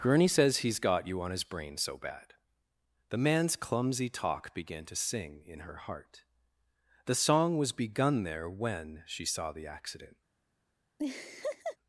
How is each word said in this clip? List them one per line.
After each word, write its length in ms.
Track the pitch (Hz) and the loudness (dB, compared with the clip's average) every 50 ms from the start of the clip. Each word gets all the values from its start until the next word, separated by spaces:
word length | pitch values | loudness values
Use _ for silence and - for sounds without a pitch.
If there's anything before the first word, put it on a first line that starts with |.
"Gurney 260 | - 123 139 156 175 | 6 8 8 8 8
says 300 | 180 - - 143 139 131 | 8 8 6 6 6 4
he's 220 | - - 117 107 - | 2 0 0 0 2
got 260 | - 104 90 87 87 | 4 4 4 4 2
you 160 | 90 92 92 | -2 -4 -4
on 80 | 87 90 | -2 -4
his 140 | 92 92 - | -4 -4 -6
brain 340 | _ 92 85 76 73 73 | _ -6 -8 -8 -8 -4
so 180 | 73 - - 67 | -4 -4 -4 -4
bad" 380 | 65 - 69 73 73 - _ - _ _ _ _ _ _ _ _ _ _ _ _ _ _ _ | -8 -8 -10 -10 -10 -16 _ -20 _ _ _ _ _ _ _ _ _ _ _ _ _ _ _
The 100 | - 117 | -2 2
man's 360 | 131 151 156 160 165 165 - | 2 4 4 4 2 2 0
clumsy 540 | - - - 120 117 123 131 131 120 127 123 | -2 -2 0 0 2 2 0 0 0 -2 -4
talk 420 | - - - 87 76 73 - - _ | -4 -2 -2 -2 -2 -2 -6 -10 _
began 280 | 90 82 - 87 80 78 | -10 -8 -8 -10 -10 -10
to 80 | - - | -8 -6
sing 480 | - - - - 113 87 73 76 73 76 | -4 -4 -2 -2 -4 -6 -8 -12 -14 -16
in 140 | 87 82 78 | -16 -14 -12
her 160 | 80 80 78 | -12 -12 -12
heart. 480 | - - - 87 73 - _ - - _ _ _ _ _ _ _ _ _ _ _ _ _ _ _ _ _ | -12 -10 -10 -10 -10 -12 _ -20 -20 _ _ _ _ _ _ _ _ _ _ _ _ _ _ _ _ _
The 100 | - 127 | -2 0
song 420 | - - - 151 156 165 170 170 | 2 4 6 6 6 6 4 2
was 160 | 151 147 123 - | 2 0 0 0
begun 500 | - 120 110 104 135 131 143 147 117 98 | -2 -4 -2 2 2 2 4 4 2 0
there 260 | 85 78 80 82 85 | -2 -4 -6 -6 -8
when 540 | 95 98 117 117 101 82 78 78 78 78 80 | -6 -4 -4 -4 -2 -4 -8 -10 -12 -14 -14
she 180 | - - - 80 | -14 -10 -6 -6
saw 260 | - - - 82 80 | -4 -4 -4 -4 -6
the 160 | 76 78 78 | -6 -8 -10
accident. 480 | 76 76 76 - - - - - - - _ _ _ _ _ _ _ _ _ _ _ _ _ _ _ _ _ 302 269 269 - - - - - - 605 554 _ - 659 - _ _ | -12 -12 -12 -12 -14 -14 -14 -18 -20 -20 _ _ _ _ _ _ _ _ _ _ _ _ _ _ _ _ _ -8 -6 -6 -10 -14 -16 -16 -8 -8 -8 -8 _ -10 -10 -10 _ _